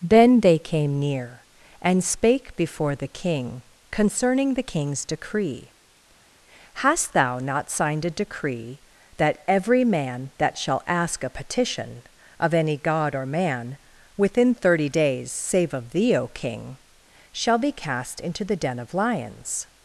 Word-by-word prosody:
Then 230 +7 +9
they 180 -6 +7
came 150 -3 -1
near, 130 -4 -4 0.4
and 180 +2 +3
spake 240 +8 +2
before 155 -3 -2
the 140 - -7
King 130 - -5 0.3
concerning 255 +6 +2
the 260 - -1
King's 145 - -4
decree: 190 +6 -5 1.1
"Hast 290 +5 +3
thou 125 -2 +3
not 140 +3 -4
signed 155 -2 -1
a 175 - -1
decree 140 - -6 0.4
that 150 -3 +2
every 195 +7 +4
man 135 - -1
that - - 0
shall 135 -2 -1
ask 170 -2 0
a 130 - -4
petition 185 - -4 0.4
of 170 0 +2
any 155 -2 +2
God 155 0 0
or 135 -1 -3
man 135 -4 -3 0.4
within 245 +5 +4
thirty 175 -9 +3
days, 140 -4 0
save 175 -5 0
of 125 -4 -7
thee, 210 - +3
O - - -1
King, - - -9 0.5
shall 230 -1 +2
be 285 +4 0
cast 130 - -6
into 170 +6 -6
the 210 +1 -1
den 150 -8 -4
of 120 +6 -13
lions?" 210 +6 -3
160 Hz, 145 wpm, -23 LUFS, 135-205 Hz, 1.1 s, Then